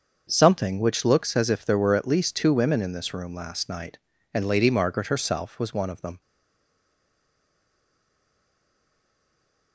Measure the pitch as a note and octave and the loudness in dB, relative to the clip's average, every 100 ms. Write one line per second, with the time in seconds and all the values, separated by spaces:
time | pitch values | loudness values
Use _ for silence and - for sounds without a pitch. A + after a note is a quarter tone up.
0 | _ _ - - D#3 F#3+ F#2+ F#2+ A2+ - | _ _ 0 6 6 4 -2 0 -2 0
1 | A#2 D3+ - B2 A#2 G#2+ - G2+ G2+ G2+ | 2 2 2 -2 0 -2 0 0 2 2
2 | B2+ E3 F3+ - D#3 C3 B2 C#3 F#2 F2+ | 2 -2 -2 0 2 2 2 0 -2 -6
3 | - F2+ F2 F2 E2 E2+ - F2 E2 - | -8 -8 -10 -10 -10 -8 -8 -8 -10 -16
4 | _ _ _ A2+ G2 G2+ A#2+ A#2+ F2+ G#2+ | _ _ _ -4 0 4 4 2 0 -2
5 | G2+ C#3 - D#2+ F2+ - A2+ G#2+ F#2+ F2 | -4 -4 -2 -4 -6 -8 -6 -4 -6 -6
6 | F2 F2+ _ _ _ _ _ _ _ _ | -10 -12 _ _ _ _ _ _ _ _
7 | _ _ _ _ _ _ _ _ _ _ | _ _ _ _ _ _ _ _ _ _
8 | _ _ _ _ _ _ _ _ _ _ | _ _ _ _ _ _ _ _ _ _
9 | _ _ _ _ _ _ _ | _ _ _ _ _ _ _